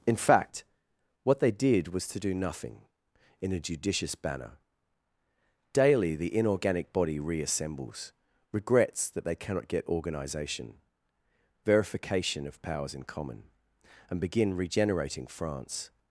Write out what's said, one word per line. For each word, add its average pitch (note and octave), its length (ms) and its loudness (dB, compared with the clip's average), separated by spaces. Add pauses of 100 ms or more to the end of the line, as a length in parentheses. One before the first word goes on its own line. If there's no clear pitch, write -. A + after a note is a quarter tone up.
In A2+ 80 4
fact, - 480 4 (600)
what C3+ 160 4
they B2+ 120 6
did G#2 380 4
was F2+ 180 -4
to - 120 -8
do G2 140 -2
nothing, F#2 480 -6 (580)
in F#2+ 120 -2
a F#2 80 0
judicious E2 560 -4
banner. C2 420 -8 (1160)
Daily C3 420 4
the E2 200 -4
inorganic G2 560 0
body D#2+ 280 0
reassembles; D2+ 920 -4 (400)
regrets - 580 2
that - 140 -6
they E2+ 120 -2
cannot F#2 320 -4
get - 200 -2
organisation, D2+ 920 -4 (880)
"verification G2 840 2
of - 140 -14
powers C#2+ 340 -6
in C2+ 80 -10
common, B1+ 400 -10 (680)
and F#2 100 -4
begin F#2+ 360 2
regenerating F2 720 0
France. - 640 -8 (200)